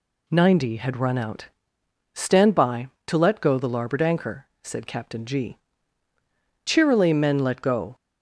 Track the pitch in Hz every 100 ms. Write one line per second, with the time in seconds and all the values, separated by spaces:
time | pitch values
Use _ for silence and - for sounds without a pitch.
0 | _ _ _ 165 180 180 127 110 135 117
1 | 127 127 110 - - _ _ _ _ _
2 | _ - - 190 214 180 123 120 127 _
3 | - 160 170 220 151 131 131 120 117 139
4 | 160 165 - 131 _ _ - 117 - 123
5 | - 113 113 139 110 - _ _ _ _
6 | _ _ _ _ _ _ - 320 302 233
7 | 175 151 147 143 131 123 135 120 92 127
8 | _ _